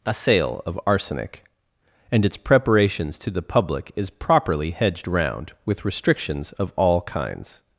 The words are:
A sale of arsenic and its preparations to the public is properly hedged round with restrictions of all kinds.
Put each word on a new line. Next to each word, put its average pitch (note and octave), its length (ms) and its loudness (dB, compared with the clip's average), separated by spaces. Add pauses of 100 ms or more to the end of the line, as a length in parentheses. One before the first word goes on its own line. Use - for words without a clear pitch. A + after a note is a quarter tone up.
A A2 120 -2
sale E2 500 2
of F2+ 220 -6
arsenic F#2 560 -2 (680)
and G#2+ 140 4
its G2 140 0
preparations G#2 800 2
to - 120 -8
the F2+ 120 -4
public D#2+ 540 -2
is G2 140 -4
properly E2 640 0
hedged F#2 360 -2
round D#2 440 -2 (140)
with G2+ 180 -2
restrictions D#2 720 -2
of G2 220 -4
all F2 260 4
kinds. G#1 600 -8 (160)